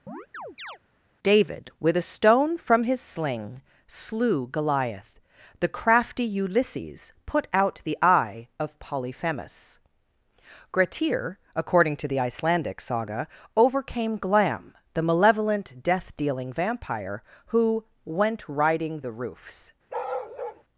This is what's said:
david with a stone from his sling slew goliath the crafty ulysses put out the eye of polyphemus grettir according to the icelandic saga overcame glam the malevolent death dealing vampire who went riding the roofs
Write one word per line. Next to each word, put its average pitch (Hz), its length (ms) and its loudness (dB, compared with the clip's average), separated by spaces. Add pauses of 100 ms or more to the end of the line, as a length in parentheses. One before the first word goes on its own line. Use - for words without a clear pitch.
(1200)
david - 460 2 (100)
with 160 160 2
a 170 60 2
stone 277 560 2
from 233 260 2
his 254 160 0
sling 127 640 -4 (240)
slew 214 640 0
goliath 135 720 -2 (400)
the 175 80 0
crafty 233 560 2
ulysses 190 920 -2 (120)
put - 280 0
out 190 300 2
the - 180 -2
eye 120 460 4 (120)
of - 200 -4
polyphemus 127 1000 -6 (920)
grettir 185 680 0 (180)
according 160 420 4
to 143 100 -6
the 131 120 0
icelandic 143 600 -2
saga 113 460 -4 (280)
overcame 233 600 2
glam 185 580 2 (180)
the 160 100 0
malevolent 202 800 2
death 180 340 0
dealing 131 340 -2
vampire 123 720 -4 (240)
who 226 380 2 (180)
went 208 460 -2
riding 156 520 0
the 131 120 -8
roofs - 640 -8 (1040)